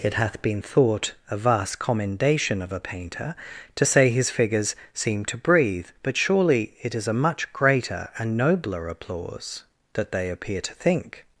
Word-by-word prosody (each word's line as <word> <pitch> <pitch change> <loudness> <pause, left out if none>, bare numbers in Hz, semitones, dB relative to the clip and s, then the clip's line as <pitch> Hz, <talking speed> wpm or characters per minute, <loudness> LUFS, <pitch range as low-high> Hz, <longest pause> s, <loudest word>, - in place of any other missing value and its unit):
It 105 0 -1
hath 110 -2 -1
been 105 -2 -2
thought 110 -2 +2 0.2
a 105 - -4
vast 105 -3 +1
commendation 110 0 0
of 90 - -10
a 95 - -5
painter 90 -1 -8 0.4
to - - +3
say 135 -2 +7
his 125 +1 +1
figures 110 -3 +1 0.2
seem 105 -3 -2
to 120 - -4
breathe, 110 - +3
but 135 -2 -3
surely 175 - +3
it 120 -1 -5
is 115 -2 -4
a 115 +3 0
much 165 +1 0
greater 135 -3 +2
and 115 -1 -3
nobler 120 - 0
applause, 85 - -9 0.3
that - - -4
they 90 -1 -2
appear 90 - -6
to - - -5
think. - - -1
110 Hz, 170 wpm, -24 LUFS, 100-130 Hz, 0.4 s, say